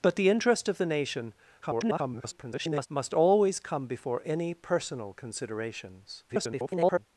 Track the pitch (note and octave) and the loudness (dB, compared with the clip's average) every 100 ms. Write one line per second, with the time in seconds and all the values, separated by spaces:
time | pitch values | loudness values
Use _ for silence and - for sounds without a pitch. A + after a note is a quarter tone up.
0 | F#3 F3 F#3+ A3+ A#3+ A3+ - F#3 F3 D3+ | 2 4 4 6 4 4 2 0 0 0
1 | C#3 C3+ A2+ - _ _ - A2+ A3+ - | 0 -4 -8 -12 _ _ -2 0 2 0
2 | C3+ A2+ A#2 - B2 D3 E3 D3 - C#3+ | -2 -4 -10 -12 -8 -6 -2 -2 -2 -6
3 | C3+ - E3+ G#3 G3 F#3 - D3+ B2+ A#2+ | 0 4 6 6 4 0 -4 -6 -4 -6
4 | C3+ A#2+ - D#3+ E3+ E3+ - F3 - C3 | -2 -4 -2 -4 -4 -8 -2 -2 0 -8
5 | G#2 - A#2+ - A#2 A2 A2+ - F#2+ F#2 | -10 -10 -12 -8 -6 -4 -6 -8 -14 -18
6 | - - _ G3+ A#2+ B2+ B2 F3+ F3 F3+ | -18 -18 _ -4 -4 -6 -4 2 4 2
7 | _ | _